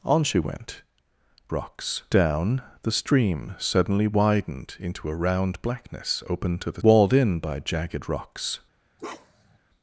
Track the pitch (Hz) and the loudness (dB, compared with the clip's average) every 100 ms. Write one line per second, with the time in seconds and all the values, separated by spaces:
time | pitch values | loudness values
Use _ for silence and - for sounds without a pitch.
0 | - 156 151 92 78 73 - - _ _ | 2 2 2 0 -2 -8 -12 -16 _ _
1 | _ _ _ _ _ 78 - - - - | _ _ _ _ _ -6 -6 -12 -10 -10
2 | _ 101 82 76 90 131 - - 117 - | _ 2 4 2 0 -2 -6 -8 -6 -4
3 | - 139 107 78 64 92 - 95 90 101 | 2 2 4 0 -6 -8 0 0 2 2
4 | 107 104 107 104 90 67 - - 90 87 | 2 2 4 2 -2 -10 -12 -10 -8 -6
5 | 80 80 90 92 95 - 117 123 - - | -6 -2 0 0 -2 -2 -6 -6 -10 -12
6 | - - - 90 90 85 - - 110 110 | -8 -8 -4 -2 -2 -2 -4 4 6 8
7 | 98 131 120 85 80 71 - 82 80 73 | 8 4 4 0 -2 -6 -4 -4 -4 -6
8 | - 73 - - - - _ _ _ _ | -4 -6 -6 -10 -8 -10 _ _ _ _
9 | - - _ _ _ _ _ _ | -14 -14 _ _ _ _ _ _